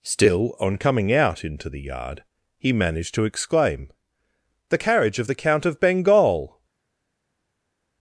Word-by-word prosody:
Still, 110 +7 +1
on 95 +1 -2
coming 115 -4 0
out - - +1
into 75 -2 -10
the 70 - -13
yard, 65 -3 -11 0.3
he 130 - -1
managed 85 -6 -3
to 110 - -1
exclaim: 110 - -2 0.8
"The - - +1
carriage 105 -1 +1
of 120 0 -5
the 135 - -3
Count 155 +2 0
of 165 -4 -2
Bengal!" 185 +2 +3
110 Hz, 135 wpm, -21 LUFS, -, 0.8 s, Bengal